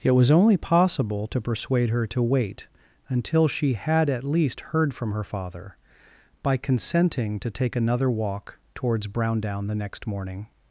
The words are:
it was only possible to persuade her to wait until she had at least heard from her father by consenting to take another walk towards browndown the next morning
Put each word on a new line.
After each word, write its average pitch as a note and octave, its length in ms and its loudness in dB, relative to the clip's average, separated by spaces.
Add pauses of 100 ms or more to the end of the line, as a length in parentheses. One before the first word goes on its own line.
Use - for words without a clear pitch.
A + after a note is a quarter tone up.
it C3 120 4
was B2+ 160 6
only F#3+ 260 6
possible A2+ 680 0
to B2 140 -4
persuade A#2+ 480 0
her A#2 180 0
to B2 160 -2
wait A#2 440 -2 (400)
until D3+ 400 2
she C#3 260 0
had D#3 360 0
at B2 140 -4
least D3 380 0 (100)
heard D#3+ 220 0
from A2 180 -4
her G#2 120 -4
father F#2 540 -8 (640)
by C3+ 160 0
consenting B2+ 800 0
to A2+ 120 -6
take B2 240 -4
another A#2+ 340 2
walk G#2+ 480 -4 (160)
towards A2+ 320 -2
browndown G#2 600 -2
the G#2+ 80 -4
next G#2 320 -6
morning G2 400 -6 (220)